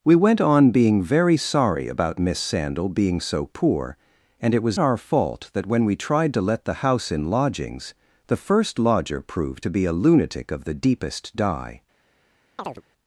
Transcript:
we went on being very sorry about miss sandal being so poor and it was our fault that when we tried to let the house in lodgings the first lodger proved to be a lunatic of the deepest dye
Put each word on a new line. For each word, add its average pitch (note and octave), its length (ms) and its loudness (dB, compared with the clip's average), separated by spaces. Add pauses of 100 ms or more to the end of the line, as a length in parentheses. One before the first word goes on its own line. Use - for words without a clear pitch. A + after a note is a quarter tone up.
we D#3+ 120 8
went G#3 260 4
on D3 300 6
being G#2+ 320 4
very D#3+ 340 2
sorry F#2+ 500 0
about D#2+ 300 -2
miss F2+ 220 0
sandal D#2+ 500 -4
being F2+ 300 0
so D2+ 340 -4
poor D2 440 -2 (420)
and A2+ 160 0
it A2 80 0
was A#2 160 -2
our C3+ 180 2
fault F#2+ 560 -4
that G2 140 -4
when A#2 180 0
we G2+ 120 0
tried D#3 380 -2
to A2+ 60 0
let G#2 240 -2
the F2+ 160 -6
house C3 320 -2
in D#2 180 -4
lodgings E2+ 640 -4 (340)
the B2 80 0
first - 420 -2
lodger F#2 420 0
proved C2+ 440 -6
to F2+ 80 -4
be F#2 140 0
a F2 80 0
lunatic G2 600 2
of D2 120 -8
the D#2+ 100 -4
deepest - 600 -4
dye C2 460 -4 (1300)